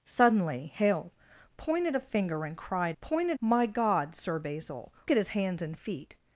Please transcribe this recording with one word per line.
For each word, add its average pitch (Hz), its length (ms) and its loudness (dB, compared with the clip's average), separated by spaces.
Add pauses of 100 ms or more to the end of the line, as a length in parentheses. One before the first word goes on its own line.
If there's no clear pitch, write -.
Suddenly 180 680 4
Hale 180 400 2 (440)
pointed 320 380 0
a 262 40 0
finger 170 440 -2
and 165 140 -8
cried 175 440 -2
pointed. 330 380 -2
"My 233 260 4
God, 208 480 0
Sir 165 240 -4
Basil, 151 560 -8 (160)
at 285 60 6
his 202 140 2
hands 190 320 -2
and 160 180 -6
feet!" - 380 -8 (180)